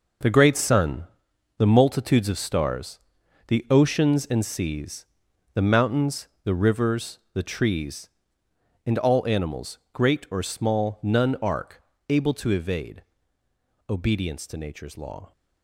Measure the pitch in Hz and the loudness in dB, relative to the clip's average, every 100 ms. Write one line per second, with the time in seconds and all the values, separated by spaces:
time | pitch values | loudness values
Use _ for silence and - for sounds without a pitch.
0 | _ _ 120 135 143 139 - 113 80 65 | _ _ 2 6 6 4 2 2 2 -4
1 | 85 _ _ _ _ _ 104 113 135 143 | -12 _ _ _ _ _ 6 6 6 2
2 | - 127 101 92 - 92 71 64 - - | 2 2 2 -6 -4 -2 -2 -4 -10 -18
3 | _ _ _ _ _ 117 - 135 147 - | _ _ _ _ _ -2 4 4 4 2
4 | 151 147 - 117 104 - 82 76 76 - | 2 2 0 -2 -2 -4 -4 -6 -10 -16
5 | _ _ _ _ _ - 101 113 123 139 | _ _ _ _ _ -2 2 2 2 0
6 | 143 - - _ - 90 107 110 117 117 | -2 -4 -14 _ -4 2 2 2 -2 -2
7 | - - _ 95 - - 120 85 73 - | -8 -18 _ -8 -6 -2 0 0 -4 -12
8 | - _ _ _ _ _ _ _ - 117 | -18 _ _ _ _ _ _ _ -4 0
9 | 127 127 113 107 85 65 - - _ - | 2 2 0 -2 -2 -6 -12 -18 _ 0
10 | 123 147 - 95 - - 110 110 107 101 | 0 0 -4 -8 -6 -4 -2 -2 -4 -4
11 | 107 117 127 135 104 71 - - _ _ | 0 2 0 -2 -2 -4 -8 -20 _ _
12 | - 143 143 139 120 95 85 87 60 50 | -2 0 0 -2 -2 -2 -2 -6 -6 -16
13 | _ _ _ _ _ _ _ _ - 95 | _ _ _ _ _ _ _ _ -8 -4
14 | 110 104 87 69 - 80 76 - 73 - | -2 -2 -4 -8 -12 -10 -10 -12 -16 -12
15 | 71 - - _ _ _ | -12 -14 -18 _ _ _